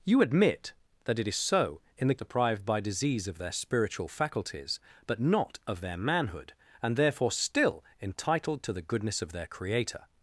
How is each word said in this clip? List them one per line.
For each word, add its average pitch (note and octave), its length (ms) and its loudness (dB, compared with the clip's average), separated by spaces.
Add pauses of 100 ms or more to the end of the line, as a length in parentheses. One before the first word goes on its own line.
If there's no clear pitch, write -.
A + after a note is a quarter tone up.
You B3 180 6
admit E3+ 520 4 (320)
that A#2 140 0
it G#2+ 80 0
is G2+ 80 -2
so G#2+ 460 0 (160)
in C3 100 0
the C3 80 4
deprived A2+ 500 0
by G#2+ 140 2
disease G#2 480 -2
of E2 100 -8
their F2 140 -6
spiritual G#2+ 560 0
faculties, - 720 -4 (280)
but A2+ 120 -2
not E3 480 2
of F#2+ 140 -4
their F2+ 160 -4
manhood, A#2 560 -2 (280)
and A#2 140 0
therefore C3+ 360 2
still - 520 0 (180)
entitled D#3 600 -2
to A2+ 100 -4
the F2+ 80 -4
goodness G#2+ 400 -2
of E2+ 120 -6
their E2+ 140 -6
Creator. G#2+ 540 -4 (220)